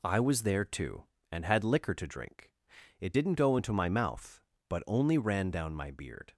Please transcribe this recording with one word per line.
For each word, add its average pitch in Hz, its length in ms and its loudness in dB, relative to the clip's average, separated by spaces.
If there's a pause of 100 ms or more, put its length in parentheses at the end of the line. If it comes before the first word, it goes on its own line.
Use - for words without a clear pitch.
I 92 160 2
was 123 240 2
there, 101 220 2
too, 64 400 -6 (260)
and 85 140 -6
had 107 180 2
liquor 113 300 0
to 85 140 -6
drink; - 460 -14 (460)
it 92 140 -4
didn't 156 280 2
go 139 200 4
into 120 180 0
my 92 160 2
mouth, 98 540 -2 (260)
but 87 180 -2
only 143 320 4
ran 101 320 2
down 80 240 -4
my 73 160 -6
beard. 67 480 -14